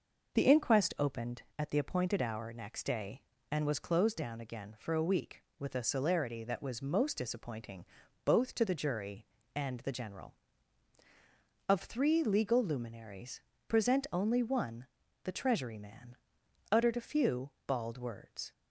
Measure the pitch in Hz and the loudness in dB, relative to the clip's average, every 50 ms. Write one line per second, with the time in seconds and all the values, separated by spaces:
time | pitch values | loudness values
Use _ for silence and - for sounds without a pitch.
0 | _ _ _ _ _ _ _ 226 - - 294 311 - - 233 208 185 - - - | _ _ _ _ _ _ _ 4 8 8 8 6 8 6 6 6 6 2 0 0
1 | 143 139 - - 117 120 120 - - _ _ - 151 - - 147 139 - - 180 | 0 0 0 -2 -4 -4 -6 -8 -12 _ _ -6 -4 0 0 0 0 0 0 0
2 | 180 175 - - 131 113 110 107 113 113 113 117 110 107 - - - - 127 110 | 0 2 0 0 0 -2 -2 -4 -6 -8 -8 -10 -10 -10 -10 -6 -4 -2 -2 -2
3 | 101 98 117 - _ _ _ _ _ _ 151 151 151 147 147 - - - 170 165 | -4 -8 -10 -14 _ _ _ _ _ _ -2 0 2 2 0 -2 -2 0 2 4
4 | 202 226 - - 147 117 113 113 117 117 117 110 101 104 110 _ - - 165 160 | 4 2 0 -2 -6 -4 -6 -8 -8 -8 -8 -8 -8 -10 -12 _ -4 -2 0 0
5 | 160 170 196 156 113 _ - - _ _ _ _ 139 139 - 127 117 - - 135 | 2 2 0 0 0 _ -16 -20 _ _ _ _ -8 -4 -4 -2 -2 -2 -2 0
6 | 135 160 185 170 139 117 120 113 113 113 120 - - 135 120 113 135 139 156 202 | 2 2 2 2 0 -2 -4 -6 -4 -4 -4 -4 -4 -6 -4 -4 -4 0 2 2
7 | 277 302 - - 127 - - 113 - - 113 110 - - 95 92 104 _ - - | 2 0 -2 -6 -6 -6 -6 -8 -8 -8 -8 -8 -8 -10 -12 -12 -14 _ -20 -20
8 | - _ _ _ _ - 160 220 254 - - - 233 185 180 147 - 147 123 110 | -20 _ _ _ _ 4 4 4 4 0 0 -2 0 0 0 -2 0 -2 -2 -2
9 | 101 101 101 - - _ _ _ _ _ _ 151 143 135 127 117 - 139 127 - | -4 -6 -8 -10 -14 _ _ _ _ _ _ -4 -2 -2 -4 -4 -6 -6 -6 -4
10 | 117 104 101 95 76 - _ _ _ _ _ _ _ _ _ _ _ _ _ - | -8 -8 -8 -12 -14 -16 _ _ _ _ _ _ _ _ _ _ _ _ _ -20
11 | _ _ - - _ _ _ _ _ _ _ _ _ - 196 180 - - - 233 | _ _ -20 -20 _ _ _ _ _ _ _ _ _ 2 2 2 2 -8 -4 0
12 | 277 302 320 330 311 226 196 214 220 - 233 247 240 170 151 123 117 113 113 117 | 2 2 4 2 2 4 2 2 4 4 2 2 4 2 -2 -2 -4 -6 -8 -12
13 | 113 107 101 95 123 - - - _ _ _ _ _ _ - 220 208 247 262 277 | -12 -10 -10 -10 -10 -12 -14 -16 _ _ _ _ _ _ 2 4 4 4 2 2
14 | - - - 180 202 220 233 247 240 220 269 247 143 117 113 117 127 _ _ _ | 0 -2 -2 0 0 2 2 0 0 0 0 0 0 -2 -6 -10 -12 _ _ _
15 | _ _ _ _ _ 185 180 - - - 240 156 135 117 110 104 104 101 110 107 | _ _ _ _ _ -8 -6 -2 0 0 2 2 0 -6 -6 -8 -10 -12 -14 -16
16 | - 120 120 _ _ _ _ _ _ _ _ _ _ _ 214 226 233 240 226 240 | -16 -18 -18 _ _ _ _ _ _ _ _ _ _ _ 4 4 4 4 2 0
17 | - - - 302 285 170 123 123 131 143 _ _ _ - 135 123 113 117 113 123 | -6 -2 2 4 4 4 4 2 -4 -8 _ _ _ -2 -2 0 0 -4 -6 -4
18 | 123 120 104 - - _ _ - - - _ _ _ _ | -6 -6 -6 -8 -14 _ _ -12 -12 -12 _ _ _ _